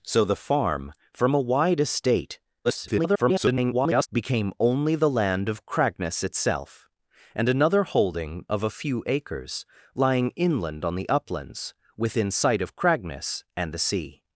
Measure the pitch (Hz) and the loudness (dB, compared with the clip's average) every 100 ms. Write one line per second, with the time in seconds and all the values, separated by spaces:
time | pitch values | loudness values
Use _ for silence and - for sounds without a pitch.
0 | - 117 98 101 - 143 104 71 69 - | 0 2 2 0 0 0 2 -2 -6 -16
1 | _ - 127 143 120 131 170 156 143 - | _ 0 2 2 2 2 2 2 0 0
2 | 127 107 67 - _ _ - - - 107 | 2 2 0 -16 _ _ -4 -2 -2 0
3 | 170 202 127 185 139 127 123 120 143 139 | 2 2 2 4 2 2 0 2 2 2
4 | - 117 - 120 101 - 120 131 151 160 | 0 -2 0 0 0 2 2 2 0 2
5 | 151 123 101 95 98 107 - - 127 92 | 2 2 2 2 -2 -4 -6 0 0 0
6 | 85 - 95 - - 73 71 - _ _ | -6 -4 -6 -2 -2 -2 -6 -18 _ _
7 | _ _ - - 117 131 156 202 196 131 | _ _ -12 -2 0 2 4 2 2 2
8 | 98 82 78 85 - 104 107 - 151 123 | 2 0 -6 -8 -4 -2 -2 -4 -4 -4
9 | - 139 - 73 64 - - _ _ - | -2 -4 -4 -8 -8 -12 -14 _ _ -2
10 | 131 127 123 - 175 139 82 76 85 90 | 2 2 0 0 0 0 -2 -4 -4 -4
11 | 95 143 - 80 67 - - _ _ - | -2 -4 -2 -6 -6 -12 -14 _ _ -4
12 | 113 117 101 - 139 107 90 - 180 156 | -2 0 -2 0 0 0 -2 0 0 0
13 | 87 69 - - _ - 82 82 - 98 | -4 -8 -10 -12 _ -6 -6 -4 -2 -2
14 | 73 69 _ | -4 -14 _